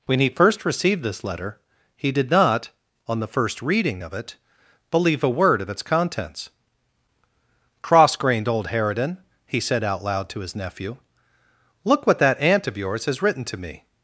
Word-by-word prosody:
When 130 0 +1
he 135 -1 +4
first 200 - +3
received 185 -1 +1
this 105 -5 -6
letter, 100 +2 -8 0.3
he 140 -2 -2
did 135 -2 -1
not, - - +4 0.4
on 115 0 -3
the 110 - -4
first 120 -3 -3
reading 150 - -1
of 80 - -12
it, - - -10 0.5
believe 165 -2 +2
a 140 - +3
word 175 - +3
of 95 - -8
its 105 -1 -7
contents. 170 +2 -3 1.3
"Cross 160 -5 +7
grained 120 -4 0
old 110 -5 -1
harridan," 115 - -2 0.3
he 125 - -2
said 120 -1 -1
out 95 -3 -3
loud 100 -1 -4
to 105 - -9
his 90 +1 -10
nephew. 95 +3 -9 0.9
"Look 285 +1 +2
what - - +5
that 135 -3 +4
aunt 195 +7 +3
of 100 - -6
yours 100 +3 -5
has 140 +3 -3
written 200 -12 0
to 110 - -8
me." 85 -5 -13
120 Hz, 180 wpm, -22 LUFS, 100-160 Hz, 1.3 s, Cross